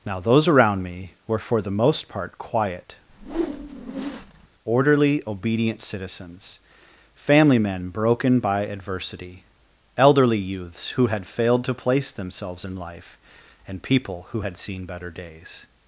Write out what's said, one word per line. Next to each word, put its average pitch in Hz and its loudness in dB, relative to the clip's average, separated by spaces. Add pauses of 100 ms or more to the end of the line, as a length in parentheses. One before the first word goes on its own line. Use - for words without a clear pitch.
Now 98 -4
those 123 4
around 113 6
me 90 -10 (140)
were 110 -2
for 113 0
the 98 -6
most 117 0
part 92 -10
quiet, 101 -6 (1700)
orderly, 143 4
obedient 110 -2
citizens, 92 -10 (560)
family 147 6
men 92 0
broken 117 2
by 104 0
adversity, 92 -10 (500)
elderly 127 6
youths 92 -6
who 127 2
had 104 -4
failed 120 2
to 127 -2
place 131 -2
themselves 92 -10
in 92 -8
life, 87 -14 (480)
and 95 -8
people 123 0
who 110 -4
had 98 -6
seen 92 -8
better 87 -10
days. 82 -16 (220)